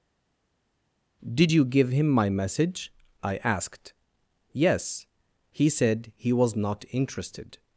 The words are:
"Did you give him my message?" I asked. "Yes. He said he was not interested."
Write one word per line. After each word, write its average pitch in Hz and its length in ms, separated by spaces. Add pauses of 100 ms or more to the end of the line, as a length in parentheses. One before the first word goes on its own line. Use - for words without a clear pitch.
(1200)
"Did 143 300
you 160 140
give 127 240
him 143 200
my 117 220
message?" 104 640 (320)
I 98 140
asked. - 540 (600)
"Yes. 135 540 (440)
He - 180
said 113 460
he 123 180
was 120 220
not 104 380
interested." - 680 (180)